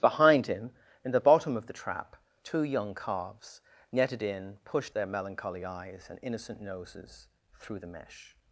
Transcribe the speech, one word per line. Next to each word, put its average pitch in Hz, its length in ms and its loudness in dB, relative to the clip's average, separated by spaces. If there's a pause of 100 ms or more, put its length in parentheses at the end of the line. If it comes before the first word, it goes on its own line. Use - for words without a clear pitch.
Behind 151 460 8
him, 110 240 -4 (340)
in 127 60 -2
the 123 100 4
bottom 156 340 6
of 110 120 -6
the - 60 -12
trap, - 420 -8 (260)
two 160 220 -2
young 110 320 -2
calves, 98 640 -6 (300)
netted 127 320 2
in, 98 420 -6
pushed - 300 -4
their 104 120 0
melancholy 95 600 -6
eyes 92 420 -12
and 87 140 -14
innocent 113 400 -8
noses 92 680 -12 (320)
through 101 200 -8
the 90 80 -12
mesh. - 500 -18 (140)